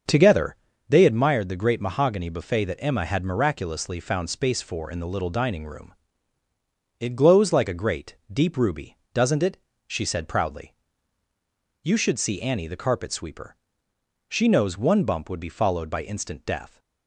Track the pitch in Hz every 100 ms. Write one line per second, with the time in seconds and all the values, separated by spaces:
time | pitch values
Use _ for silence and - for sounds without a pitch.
0 | - 147 190 123 71 - _ _ _ 147
1 | 175 113 143 131 92 92 113 113 95 90
2 | 139 101 85 82 - 117 95 87 143 123
3 | 82 98 92 92 143 143 90 78 - 87
4 | - 95 85 - 131 120 - 85 78 85
5 | 85 95 90 110 127 85 78 73 - _
6 | _ _ _ _ _ _ _ _ _ _
7 | 120 120 151 190 202 151 98 80 107 78
8 | - - _ 104 170 131 110 76 - _
9 | _ 120 127 147 180 - _ _ _ -
10 | 104 85 80 107 82 71 - _ _ _
11 | _ _ _ _ _ _ _ _ 147 220
12 | - 127 - 92 123 120 80 87 131 123
13 | - - 80 - - _ _ _ _ _
14 | _ _ _ - 233 175 101 87 131 208
15 | 123 85 - 90 85 - 104 87 80 85
16 | 76 101 - 76 - 85 - _ _ _